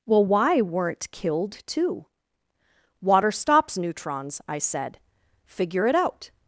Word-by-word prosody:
"Well, 215 -2 +5
why 205 - +4
weren't 175 -3 -3
killed 180 +3 -4
too?" 355 +4 -2 1.0
"'Water 195 +2 +5
stops 300 +4 +3
neutrons,' 145 -5 -6
I 150 0 -5
said. - - -3 0.5
Figure 185 +3 -2
it 255 - +3
out." 360 +1 0
195 Hz, 120 wpm, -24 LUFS, 170-225 Hz, 1.0 s, Well